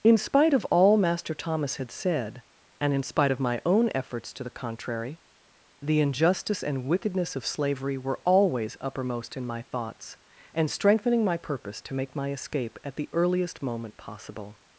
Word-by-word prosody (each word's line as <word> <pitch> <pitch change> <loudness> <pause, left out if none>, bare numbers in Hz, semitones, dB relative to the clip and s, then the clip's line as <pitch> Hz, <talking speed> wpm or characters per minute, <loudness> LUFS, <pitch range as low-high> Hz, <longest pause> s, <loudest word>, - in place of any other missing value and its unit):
In 225 +1 +9
spite 285 +7 +4
of 265 - +1
all 195 +4 +8
Master 170 -4 +1
Thomas 155 -3 -2
had 130 -4 -7
said 130 - -2 0.4
and 145 0 +2
in 135 -1 +1
spite 140 +1 +2
of 135 - +1
my 120 -3 0
own 220 +6 +5
efforts 130 -3 -5
to 130 - -9
the 125 - -7
contrary, 120 +4 -6 0.6
the 155 +1 +2
injustice 160 +8 +2
and 135 -3 -3
wickedness 180 - -1
of 135 - -5
slavery 140 -2 -1
were 135 +1 -4
always 175 - +3
uppermost 125 -3 -5
in 130 -2 -5
my 115 -1 -5
thoughts 115 -3 -8 0.4
and 160 -2 +1
strengthening 220 +2 +4
my 175 -3 +2
purpose 130 - -7
to - - -10
make 135 +1 -4
my 140 0 -2
escape 130 -3 -5
at 140 -2 -9
the 150 - -5
earliest 175 0 0
moment 115 -4 -6
possible. 105 0 -13
140 Hz, 175 wpm, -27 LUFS, 125-175 Hz, 0.6 s, In